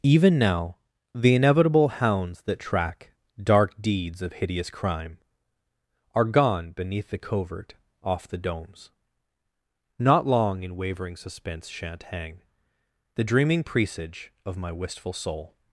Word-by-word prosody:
Even 160 +4 +7
now 90 -6 +1 0.4
the 125 +1 +6
inevitable 150 +3 +6
hounds 95 -9 -1
that - - -3
track - - -4 0.3
Dark 105 0 +4
deeds 95 -4 -3
of 90 - -6
hideous 90 -2 -4
crime 80 -3 -6 1.0
Are 115 +1 +4
gone 110 -9 +2
beneath 95 +3 -7
the - - -5
covert 95 -5 -6 0.3
off 90 -2 -4
the 90 - -8
domes. 85 -1 -8 1.1
Not 135 +3 +5
long 110 -8 +1
in 90 -1 -10
wavering 95 -1 -6
suspense 80 0 -11
shan't 85 +2 -10
hang 85 0 -11 0.7
The 115 - -1
dreaming 145 +9 +3
presage 85 - -4
of 95 -1 -8
my 90 -2 -7
wistful 90 +1 -8
soul. 80 -3 -8
95 Hz, 130 wpm, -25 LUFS, 85-115 Hz, 1.1 s, Even